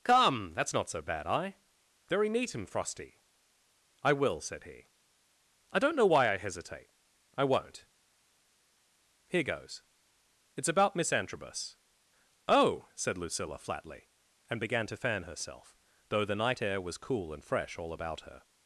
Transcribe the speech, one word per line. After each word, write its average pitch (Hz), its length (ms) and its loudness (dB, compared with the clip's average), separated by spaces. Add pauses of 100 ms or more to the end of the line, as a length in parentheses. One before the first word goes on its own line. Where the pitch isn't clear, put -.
("Come, 151 500 6
that's 123 200 -2
not 113 160 0
so 82 120 -6
bad 80 260 -4
I 156 280 0 (540)
Very 208 200 2
neat 233 260 -2
and 104 140 -6
frosty.")" - 520 -6 (840)
I 143 100 4
will," 120 280 2
said 78 220 -10
he." 64 240 -18 (880)
I - 40 2
don't 277 180 2
know 240 120 6
why 131 280 6
I 95 40 0
hesitate. 87 500 -8 (480)
I 135 80 2
won't. - 420 0 (1400)
Here 175 160 0
goes. 71 400 -6 (720)
It's 156 140 -2
about 196 260 4
Miss 165 160 0
Antrobus,"" - 640 -4 (720)
Oh," 220 480 4
said 98 220 -4
Lucilla 82 400 -6
flatly, 76 500 -10 (420)
and 117 120 -4
began 117 240 0
to 110 100 -10
fan 104 280 -2
herself, - 520 -12 (320)
though 107 160 2
the 101 120 0
night 120 260 0
air 98 180 0
was 87 160 -6
cool 90 380 -4
and 73 100 -12
fresh 95 340 -4
all 82 140 -6
about 80 300 -6
her. - 220 -18 (220)